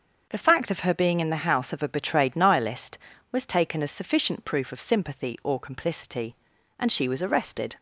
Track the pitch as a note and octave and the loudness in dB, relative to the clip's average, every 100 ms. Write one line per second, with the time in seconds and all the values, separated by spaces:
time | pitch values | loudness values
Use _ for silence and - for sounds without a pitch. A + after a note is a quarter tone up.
0 | _ _ _ G#3+ - E4 - F#3 F3+ E3+ | _ _ _ 0 4 4 2 -2 0 2
1 | F3+ F3 D#3+ D#3 D#3+ C3+ - D3 C#3+ D3 | 2 2 0 -2 0 0 0 -4 -2 -2
2 | - D#3 C3+ D#3+ F#3+ D#3 A2 B2 - - | 0 2 2 4 4 4 2 -4 -12 -14
3 | - - _ B3+ - F3+ E3 D#3 D3 - | -20 -20 _ -4 0 0 2 0 -2 -4
4 | F#3 D#4 - - - D3 C3 B2+ - A3 | 0 0 0 -4 -2 -2 -2 -8 0 0
5 | D#3 - B2+ A#2+ C#3+ C3 - C3 E3+ - | 0 -6 -6 -4 -4 -4 -4 -6 -4 -4
6 | - B2 A#2 - _ _ _ - A#3+ - | -6 -6 -6 -8 _ _ _ -4 0 2
7 | B2+ C3 F#3+ - - - A2+ - | 0 0 0 0 0 -6 -6 -8